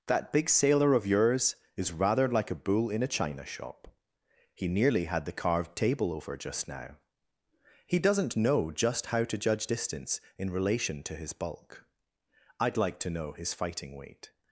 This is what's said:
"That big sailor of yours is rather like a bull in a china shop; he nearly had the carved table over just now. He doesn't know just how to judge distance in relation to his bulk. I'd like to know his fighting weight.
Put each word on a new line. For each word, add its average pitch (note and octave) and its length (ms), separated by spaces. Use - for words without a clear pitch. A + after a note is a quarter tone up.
"That F#2+ 260
big D3+ 160
sailor C#3+ 440
of G#2+ 140
yours A2+ 480
is F#2 140
rather G#2 360
like A#2 240
a F2 40
bull G#2 340
in A2 140
a B2+ 40
china D2 380
shop; - 420
he F#2 140
nearly G2+ 380
had D#2+ 200
the E2+ 60
carved E2+ 440
table A2 360
over D2+ 260
just - 320
now. C2 300
He F3 140
doesn't G3 360
know A2+ 360
just A#2 360
how A#2 160
to G#2+ 140
judge A2 300
distance - 540
in F#2+ 120
relation F#2 540
to D#2 120
his D#2 160
bulk. - 540
I'd A#2+ 160
like G2+ 240
to F2+ 100
know D#2+ 220
his - 220
fighting E2 420
weight. - 360